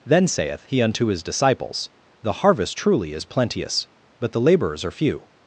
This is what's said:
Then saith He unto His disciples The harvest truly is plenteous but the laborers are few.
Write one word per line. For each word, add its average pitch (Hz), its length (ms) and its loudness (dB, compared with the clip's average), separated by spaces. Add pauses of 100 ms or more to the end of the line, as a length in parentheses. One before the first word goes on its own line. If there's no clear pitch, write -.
Then 165 240 4
saith 76 380 -4
He 131 160 0
unto 113 260 0
His 95 140 -2
disciples - 680 -2 (320)
The 104 180 -4
harvest 151 380 2
truly 110 340 0
is 78 140 -10
plenteous - 640 -4 (280)
but 120 160 -4
the 117 80 0
laborers 110 420 2
are 87 80 -4
few. - 380 -2 (200)